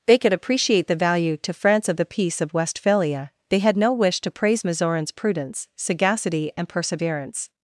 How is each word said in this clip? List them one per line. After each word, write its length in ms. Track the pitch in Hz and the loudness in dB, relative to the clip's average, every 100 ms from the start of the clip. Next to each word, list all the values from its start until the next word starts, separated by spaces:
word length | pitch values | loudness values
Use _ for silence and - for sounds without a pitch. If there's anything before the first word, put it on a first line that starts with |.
| - | 6
They 100 | |
could 180 | 240 220 | 4 4
appreciate 540 | 185 - 254 - 202 - | 0 0 -2 2 2 2
the 80 | |
value 420 | 165 175 175 165 156 | 0 2 2 0 -2
to 160 | - | -6
France 360 | 170 202 214 208 | 0 2 2 0
of 80 | 165 | -2
the 80 | |
Peace 360 | 170 - 180 - | -2 -2 -2 -2
of 120 | 156 | -2
Westphalia; 800 | 165 165 - 202 202 160 139 143 _ _ | -2 -2 -2 2 2 0 -4 -8 _ _
they 80 | 190 | 2
had 180 | 214 202 | 2 4
no 160 | 220 | 2
wish 280 | 254 190 - | 2 0 0
to 100 | 180 | -8
praise 320 | - 208 226 | -2 0 0
Mazarin's 480 | 180 165 165 165 156 | -2 -2 0 0 -4
prudence, 560 | - 214 170 135 - - | -4 -4 -2 -6 -10 -14
sagacity, 760 | - - 170 190 220 196 165 151 - | -10 -6 0 0 0 -2 -2 -4 -6
and 120 | 170 | -6
perseverance. 800 | 175 165 160 165 151 135 - - _ | -4 -4 -4 -2 -4 -8 -12 -14 _